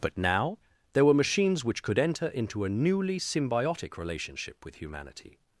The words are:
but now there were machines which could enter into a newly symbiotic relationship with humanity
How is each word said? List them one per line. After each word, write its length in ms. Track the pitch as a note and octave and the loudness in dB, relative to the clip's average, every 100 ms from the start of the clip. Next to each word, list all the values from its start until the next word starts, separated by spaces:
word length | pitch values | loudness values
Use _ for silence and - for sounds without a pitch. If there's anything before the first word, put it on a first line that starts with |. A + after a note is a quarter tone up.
but 160 | D#2+ - | -4 0
now 400 | F2+ F#2+ C#3+ A3 _ _ _ | 2 2 0 -4 _ _ _
there 120 | C#3 | 6
were 80 | C#3+ | 6
machines 500 | C#3+ C3+ - G3 F3+ | 6 4 2 2 2
which 200 | A#2+ - | -2 -2
could 160 | - G#2+ | 0 0
enter 280 | D#3+ D#3 E3 | 0 -2 -4
into 380 | C3+ G#2+ G#2+ | -4 -4 -2
a 40 | G2 | -2
newly 500 | G#2 D#3+ G3 F#3+ F#3 | 0 0 0 -2 -4
symbiotic 800 | - E3 C3+ A#2+ C#3+ E3+ - - | -4 -2 0 0 0 -4 -8 -8
relationship 680 | E2+ E2+ - C2+ - - | -6 -6 -8 -10 -12 -12
with 100 | D#2+ | -18
humanity 640 | - D#2 D2 C#2 - - - _ _ | -12 -12 -10 -12 -18 -20 -20 _ _